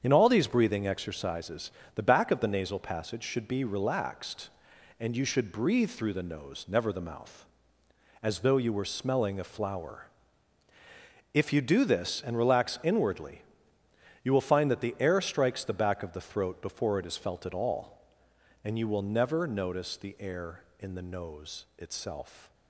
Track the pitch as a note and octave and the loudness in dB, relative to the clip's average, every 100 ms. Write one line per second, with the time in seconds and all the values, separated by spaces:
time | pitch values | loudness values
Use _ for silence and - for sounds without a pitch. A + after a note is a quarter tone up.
0 | B2 D3 A3+ A#3+ B2+ A#2+ A2 G#2 G2 F#2+ | 8 8 8 6 4 4 4 4 0 -2
1 | - - F#2+ E2+ E2+ D#2+ - - - - | -6 -6 -4 -4 -8 -10 -12 -16 -10 0
2 | A2 C3+ A#3 - G#2+ G2 F#2 G2 - E2+ | 4 6 4 0 2 0 -2 -6 -4 -6
3 | - A2+ - B2 G#2 B2+ B2+ G2 G#2 G#2+ | -6 -10 -6 -6 -4 -4 -2 -2 -2 -2
4 | C2 - - - - _ _ - - - | -4 -8 -12 -12 -16 _ _ -20 -20 -6
5 | A2+ A#2 C3+ C3+ G#2+ G2 C3 B3 G#3 - | -4 -2 0 0 -2 -2 2 2 0 0
6 | A2 F#2 F2+ D#2 C#2+ C2+ - G#2+ A2+ F#2 | -2 -2 -6 -8 -10 -14 0 0 0 -4
7 | E2+ D2 - - - _ _ _ _ _ | -6 -10 -14 -20 -20 _ _ _ _ _
8 | _ _ A2 F#2 B2+ C3+ A#2 G2+ G2 - | _ _ -4 0 4 4 2 -2 -4 -4
9 | B2+ C3 G#2 G2 F2+ - G2+ G2 D2+ A1 | -2 0 0 -2 -8 -6 -4 -4 -8 -14
10 | - _ _ _ _ _ _ - - - | -18 _ _ _ _ _ _ -20 -20 -20
11 | - - _ D3 D3+ C#3+ B2 G3+ B3 F#2+ | -20 -20 _ 0 2 0 4 4 4 2
12 | F2 - B2 A#2 B2 B2 A#2+ - D#3+ A3 | 0 -6 -4 0 4 4 2 -2 0 2
13 | A#2 F2 D2 - - _ _ _ _ _ | 0 -2 -10 -16 -20 _ _ _ _ _
14 | - - B2+ C3 - D3 D3 A#2 A#2+ - | -20 -6 2 2 6 4 6 2 -2 2
15 | C#3 F#3+ F#3 - B2+ - - G2 G#2 G2 | 2 4 0 2 2 0 -6 0 2 2
16 | F2+ F#2 - G#2 F#2 - G2 - A2+ G2 | -4 -10 -4 -2 -2 -2 -10 -2 0 0
17 | F2 - G2+ F2 F#2 F2+ A#2+ D#2 - - | -4 -8 -6 -6 -8 -4 -4 -4 -10 -20
18 | _ _ _ _ _ _ G#2 A2+ A2+ G#2 | _ _ _ _ _ _ -6 -2 0 0
19 | G2+ A2 B2 D#3+ E3+ G2+ F2+ F2+ F2+ - | 0 2 2 0 -2 -2 -2 -4 -8 -10
20 | G2 - G2+ F2+ E2+ E2+ _ _ G2 F#2 | -12 -10 -8 -8 -8 -12 _ _ -10 -8
21 | F2+ F2+ E2+ D2+ D2+ - - - E2+ - | -8 -8 -10 -12 -14 -16 -18 -18 -12 -10
22 | - D2+ - - - _ | -8 -10 -12 -18 -20 _